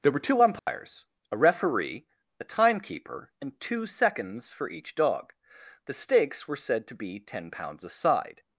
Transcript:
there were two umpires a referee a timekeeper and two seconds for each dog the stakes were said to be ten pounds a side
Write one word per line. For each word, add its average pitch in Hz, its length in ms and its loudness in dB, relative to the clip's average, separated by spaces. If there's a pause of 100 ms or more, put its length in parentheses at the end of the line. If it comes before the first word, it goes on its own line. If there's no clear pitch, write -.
there 147 80 6
were 139 80 -2
two 247 240 6
umpires - 640 0 (240)
a 107 80 -6
referee 123 680 2 (340)
a - 60 -10
timekeeper - 840 0 (100)
and 139 180 -12
two 226 260 -6
seconds 120 680 -2
for - 160 -6
each - 260 -12
dog 131 380 0 (540)
the 135 60 -8
stakes - 540 2
were 147 80 -4
said 113 320 -2
to 123 80 -14
be 98 240 -8
ten 85 320 -10
pounds 76 320 -12
a 87 60 -12
side - 520 -2 (160)